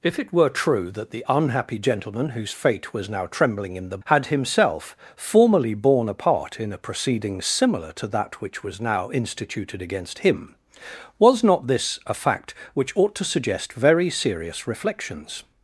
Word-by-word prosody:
If 170 0 0
it - - -6
were 170 -5 +6
true 90 -8 0
that 105 +2 -10
the 115 - -8
unhappy 140 -6 +1
gentleman 115 +4 -2
whose 115 -6 -6
fate - - -1
was - - -6
now - - -4
trembling 100 -4 -1
in 95 0 -10
the 95 - -9
had 145 -4 +4
himself 135 -4 +1 0.2
formerly 200 - +5
borne 120 +1 +3
a 100 - -4
part - - -1
in 110 -2 -5
a 100 - -10
proceeding 105 -7 -3
similar 230 - +1
to - - -7
that - - -5
which - - -9
was 95 +2 -10
now 110 -2 -2
instituted 110 -5 -6
against 90 0 -8
him, - - +1 0.6
was 240 +2 +7
not 180 - +4
this 130 -3 0
a - - -3
fact - - -2 0.2
which 135 +7 -2
ought 200 +2 +3
to 195 - -3
suggest 130 - -2
very 165 +5 +5
serious 85 - -3
reflections? 75 0 -6
120 Hz, 175 wpm, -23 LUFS, 100-155 Hz, 0.6 s, was